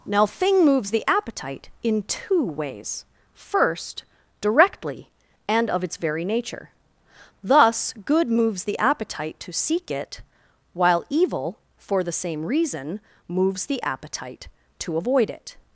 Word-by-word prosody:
Now 205 Hz, +1 st, +4 dB
thing 370 Hz, -, +3 dB
moves 265 Hz, -8 st, +3 dB
the 225 Hz, -1 st, +1 dB
appetite 410 Hz, +1 st, -2 dB
in 215 Hz, -2 st, +1 dB
two 355 Hz, -, 0 dB
ways. 150 Hz, -, -6 dB, 0.3 s
First, 400 Hz, -, -1 dB, 0.4 s
directly 300 Hz, -, +3 dB, 0.4 s
and 225 Hz, +1 st, +2 dB
of 180 Hz, 0 st, -1 dB
its 180 Hz, -, -5 dB
very 160 Hz, +1 st, -2 dB
nature: 230 Hz, +4 st, -4 dB, 0.7 s
thus 230 Hz, -5 st, +5 dB
good 310 Hz, -2 st, +3 dB
moves 225 Hz, -5 st, +1 dB
the 205 Hz, -, -3 dB
appetite 220 Hz, -, -1 dB
to -, -, -10 dB
seek 330 Hz, -, -1 dB
it, -, -, -6 dB, 0.5 s
while 175 Hz, -1 st, +3 dB
evil, 330 Hz, +6 st, 0 dB, 0.2 s
for 195 Hz, -2 st, -1 dB
the 175 Hz, -, -5 dB
same 160 Hz, -2 st, -4 dB
reason, 215 Hz, -, -2 dB, 0.3 s
moves 185 Hz, +1 st, 0 dB
the 275 Hz, -3 st, -3 dB
appetite 130 Hz, -2 st, -7 dB, 0.3 s
to 160 Hz, -, -3 dB
avoid 245 Hz, +6 st, +2 dB
it. -, -, -12 dB
215 Hz, 135 wpm, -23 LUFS, 180-280 Hz, 0.7 s, thus